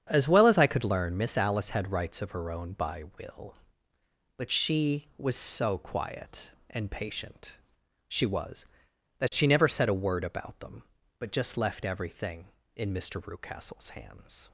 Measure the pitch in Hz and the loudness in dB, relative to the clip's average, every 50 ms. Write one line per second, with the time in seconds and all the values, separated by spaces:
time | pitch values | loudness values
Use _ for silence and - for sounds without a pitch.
0 | _ - - 147 127 147 170 202 220 233 214 175 147 - - 127 117 101 98 92 | _ 2 2 2 4 6 8 8 8 8 8 8 6 6 4 0 0 2 0 0
1 | 90 87 87 95 113 - - 113 98 104 101 104 98 - - 110 90 92 98 90 | 0 -2 0 -2 0 0 2 2 2 2 0 0 -2 -2 -2 -2 -2 0 -2 -2
2 | 87 85 - - 104 - - 90 85 82 82 85 87 87 95 - 80 78 82 85 | -2 -2 -4 -6 -6 -6 -6 -6 -6 -6 -6 -6 -6 -8 -4 -4 -4 -4 -4 -8
3 | 78 - - - - - - - - 104 - - - _ _ _ _ _ _ _ | -12 -14 -14 -14 -14 -14 -12 -14 -16 -16 -16 -20 -20 _ _ _ _ _ _ _
4 | _ _ _ _ _ _ _ - 123 - - - - - 160 156 151 147 143 147 | _ _ _ _ _ _ _ -10 -4 0 2 2 2 2 2 2 2 0 0 -2
5 | - - _ - 139 135 120 - - - - - 123 110 98 90 - - - 85 | -6 -14 _ -4 -2 0 4 4 6 6 4 4 2 0 -2 -4 -6 -6 -4 -4
6 | - - - - - - - - - - - _ _ _ - 120 107 101 - - | -4 -4 -8 -12 -14 -12 -12 -14 -14 -14 -20 _ _ _ -8 -6 -6 -6 -6 -8
7 | 113 107 - - - - - - - - - - _ _ _ _ _ _ _ _ | -8 -6 -6 -8 -10 -10 -16 -18 -20 -20 -20 -20 _ _ _ _ _ _ _ _
8 | _ _ - - 135 104 95 85 73 - - - - - _ _ _ _ _ _ | _ _ 0 2 2 2 0 -4 -6 -6 -10 -12 -12 -14 _ _ _ _ _ _
9 | _ _ _ _ 135 123 - - 151 139 143 151 160 147 - - 131 110 98 95 | _ _ _ _ -2 4 4 6 6 6 6 6 4 4 4 2 2 2 2 0
10 | 95 95 90 87 90 87 - - - - - _ - - - - - _ _ _ | 0 -2 -2 -2 -4 -4 -6 -8 -10 -10 -14 _ -16 -16 -16 -16 -18 _ _ _
11 | _ _ _ _ 120 107 - 135 120 - - 120 113 101 - - - 98 92 101 | _ _ _ _ -8 -4 -2 0 0 0 0 0 -2 -2 -2 -4 -4 -4 -4 -4
12 | 92 82 - - - 95 80 82 90 - _ _ _ _ _ - 113 101 92 90 | -6 -8 -6 -8 -8 -8 -8 -10 -16 -20 _ _ _ _ _ -4 -4 -2 -2 -2
13 | - - - 95 - - - - - - - - - - - - - - - - | -2 -2 -4 -6 -8 -8 -12 -12 -12 -12 -8 -6 -6 -6 -6 -4 -4 -4 -4 -4
14 | 57 50 50 50 - - - - - - | -16 -16 -18 -20 -14 -10 -10 -10 -8 -8